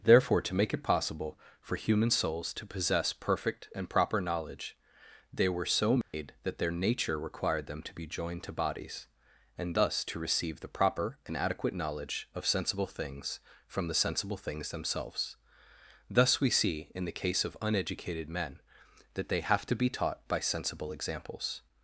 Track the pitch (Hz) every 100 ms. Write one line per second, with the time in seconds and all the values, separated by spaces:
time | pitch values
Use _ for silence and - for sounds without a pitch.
0 | - 120 - 92 - 92 107 143 - 85
1 | - 78 78 - - - - 92 - 107
2 | 113 - 85 82 85 - 107 95 87 90
3 | - - - 95 117 - - 98 92 101
4 | 87 - 87 85 76 69 - - _ -
5 | - - _ - 95 87 82 - 107 127
6 | - 78 71 - 92 - 85 85 95 123
7 | - 78 78 - 90 80 76 76 - -
8 | 80 - 85 87 - 82 78 - - -
9 | - _ _ - _ - 87 85 92 -
10 | - 85 82 - 82 71 - - 98 -
11 | 95 139 - 78 92 - 123 92 78 76
12 | 71 - - 90 - 95 90 95 98 -
13 | 76 67 - - - - _ - 85 80
14 | - - 98 101 - 76 76 82 80 -
15 | 60 - - - _ - - - - -
16 | _ 104 127 - 135 - 101 78 - 92
17 | 90 - 90 90 87 - 107 107 90 87
18 | - 82 78 85 78 69 _ - - -
19 | - - - 90 - 104 - 113 123 -
20 | 82 - _ 92 - 82 78 82 78 76
21 | - 87 - - - - _ _